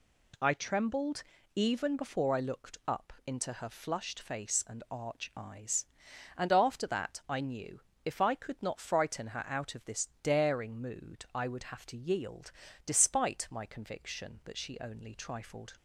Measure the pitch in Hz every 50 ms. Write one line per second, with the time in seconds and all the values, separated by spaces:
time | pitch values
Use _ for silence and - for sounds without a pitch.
0 | _ _ _ _ _ _ - _ 135 139 147 - - - 202 202 220 226 240 277
1 | 285 294 294 - - - - - _ _ _ 202 208 226 247 240 294 294 285 269
2 | 262 - - - 147 135 135 131 131 131 127 - - - - - _ - 120 -
3 | - - - - _ - 131 127 - 135 120 - 120 113 - - - 156 160 185
4 | - - - - - - 127 110 104 - - - - - 113 117 - _ 120 120
5 | 117 117 - _ - - _ 117 104 104 101 101 107 107 - - - _ _ _
6 | - - - - - - - - 180 180 185 185 220 262 - - - - - 101
7 | 95 - - - _ - 139 135 139 135 127 110 95 - - - _ _ _ _
8 | _ 156 - - 190 214 269 - - - 269 _ - 185 - - - - 180 160
9 | 156 156 - - 113 110 104 117 - - 135 139 143 - - 120 - - 107 -
10 | - - _ _ - 147 147 151 151 151 139 123 113 110 113 113 127 123 110 -
11 | - 104 - - - - - 123 123 123 123 127 - - - - - - - 120
12 | 127 160 190 190 123 - - - - - - - - - - - - - 147 -
13 | - - - 269 254 - - - - - 123 113 110 - - - 107 - 110 -
14 | - - - - - - - 110 - - - - - - 127 - 123 117 110 113
15 | 113 113 110 - - - 127 113 110 - - 113 113 110 - _